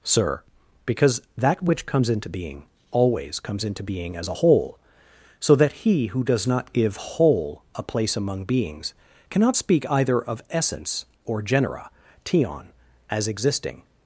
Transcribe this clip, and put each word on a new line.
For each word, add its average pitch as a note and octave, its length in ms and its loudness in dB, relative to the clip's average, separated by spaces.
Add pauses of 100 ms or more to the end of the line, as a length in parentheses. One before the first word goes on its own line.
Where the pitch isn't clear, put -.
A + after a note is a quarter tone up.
Sir, E2 400 0 (420)
Because B2+ 360 2 (160)
that B2 240 0
which F3 240 0
comes B2+ 240 0
into A2 200 -2
being E2+ 360 -10 (260)
always A2+ 480 0
comes G2+ 240 -6
into G2+ 200 -6
being F2+ 320 -6
as F2 120 -8
a - 60 -6
whole, C3+ 480 4 (600)
so - 160 6
that C#3 160 4
he E3+ 360 2
who A#2 160 -2
does A#2 240 0
not B2 260 -2
give A2 240 2
whole F2+ 680 0 (120)
a - 80 -6
place A2+ 340 -2
among G2 280 -4
beings, F2+ 480 -4 (360)
cannot A3+ 280 2
speak - 360 0
either C3 300 2
of A#2 300 -8
essence - 540 -6 (200)
or G#2+ 180 -4
genera A#2 480 -2 (340)
tion F#2+ 480 -2 (360)
as G#2+ 180 -2
existing. A2 560 -4 (220)